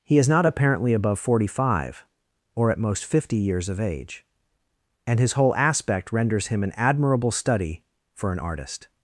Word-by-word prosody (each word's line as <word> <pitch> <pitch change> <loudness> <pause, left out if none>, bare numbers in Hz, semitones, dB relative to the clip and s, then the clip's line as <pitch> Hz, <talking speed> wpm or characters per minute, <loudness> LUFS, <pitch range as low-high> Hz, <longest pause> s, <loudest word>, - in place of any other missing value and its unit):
He 150 - +3
is 140 -1 +5
not 160 +3 +5
apparently 135 -5 +2
above 105 -2 0
forty 115 -4 +1
five, 100 - -2 0.5
or 115 -1 +2
at - - -4
most 105 -4 -2
fifty 155 -7 0
years 95 -2 -2
of 95 0 -6
age, 80 - -7 0.8
and 120 -1 +1
his 125 -1 +3
whole 135 -2 +3
aspect 135 - 0
renders 115 -3 0
him 105 -3 -2
an 95 - -4
admirable 130 0 +2
study 95 -10 -2 0.3
for 100 - -4
an 90 - -5
artist. 80 -6 -9
115 Hz, 175 wpm, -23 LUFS, 100-130 Hz, 0.8 s, is